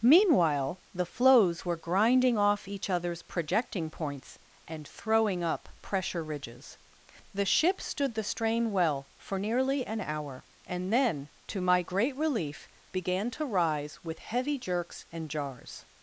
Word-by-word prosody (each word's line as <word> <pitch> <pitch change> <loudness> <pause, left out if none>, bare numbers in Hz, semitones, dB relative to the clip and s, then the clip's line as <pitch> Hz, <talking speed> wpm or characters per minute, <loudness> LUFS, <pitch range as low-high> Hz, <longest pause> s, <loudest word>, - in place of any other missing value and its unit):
Meanwhile 185 - +5
the 180 0 -1
floes 220 -5 +5
were 175 -1 0
grinding 230 +9 +3
off 205 -1 +2
each 200 0 -5
other's 175 -2 -1
projecting 170 0 -2
points 145 -4 -7 0.3
and 155 -2 -8
throwing 220 -5 +1
up 165 - -2
pressure 185 -3 -2
ridges. 145 -6 -8 0.6
The 200 0 0
ship 350 - +4
stood 275 -6 -2
the 220 - -1
strain 225 +2 0
well 155 -8 +1
for 195 - -5
nearly 255 +7 +1
an 220 +1 -3
hour 150 -6 -5 0.2
and 180 +3 -3
then, 220 - +2 0.2
to 195 - -3
my 180 0 +4
great 205 +10 0
relief, 245 - -2 0.2
began 185 +5 -1
to 305 - -3
rise 160 - 0
with 160 0 -5
heavy 255 +5 -2
jerks 175 -5 -4
and 165 -2 -6
jars. 140 -4 -6
185 Hz, 145 wpm, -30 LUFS, 160-230 Hz, 0.6 s, Meanwhile